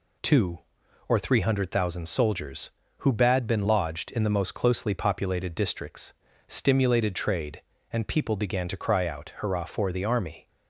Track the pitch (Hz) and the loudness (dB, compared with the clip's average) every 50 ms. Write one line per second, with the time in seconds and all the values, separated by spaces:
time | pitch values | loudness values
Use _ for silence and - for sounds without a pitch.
0 | _ _ _ _ - - 147 131 98 87 87 - _ _ _ _ _ _ _ _ | _ _ _ _ 2 4 6 6 6 2 -2 -8 _ _ _ _ _ _ _ _
1 | _ - 123 107 - - 135 113 87 110 107 95 98 - - 101 92 90 82 87 | _ 0 0 0 2 2 2 2 4 2 0 0 -2 0 0 0 0 0 -2 -4
2 | 82 - - - 120 107 104 - 76 69 67 - - - _ _ _ _ _ _ | -4 -2 2 2 2 2 2 -2 -6 -8 -8 -8 -10 -10 _ _ _ _ _ _
3 | - 139 120 104 123 123 127 131 120 107 117 107 98 101 110 101 85 82 82 - | 0 0 2 4 4 4 4 2 2 0 0 0 2 2 2 2 2 -2 -4 -6
4 | - - - 117 107 107 104 101 95 - - - - 120 120 - - 110 98 - | -10 -4 -2 0 2 2 2 2 0 -2 -2 0 2 2 2 2 0 -2 -2 0
5 | - 104 98 - 101 92 92 90 92 90 82 - 104 - - - - 76 - - | 0 -2 0 0 -2 -2 -2 -2 -2 -4 -2 -2 -2 -2 -2 -6 -8 -10 -6 -6
6 | - - - _ _ _ _ _ _ _ - - - 139 131 135 131 123 123 120 | -6 -6 -6 _ _ _ _ _ _ _ -4 0 2 4 4 4 4 4 2 2
7 | 107 107 92 - - - 98 85 78 76 71 - _ _ _ _ _ _ - 117 | 2 0 -2 -2 -2 0 -2 -2 -2 -6 -10 -14 _ _ _ _ _ _ -4 -4
8 | 107 - - 160 135 - 110 95 104 92 - 92 90 87 - - - - 107 92 | -4 0 -2 -2 0 0 -2 -2 -2 -2 -2 -4 -2 -4 -6 -4 0 0 2 2
9 | 92 82 73 69 71 - - - - 101 95 87 85 - - - 104 95 87 92 | 2 -2 -4 -6 -12 -14 -10 -6 -4 -2 -2 -2 -4 -6 -4 -2 -2 -2 0 -2
10 | 92 107 123 120 95 80 76 - _ _ _ _ _ | 0 0 0 0 -2 -4 -8 -12 _ _ _ _ _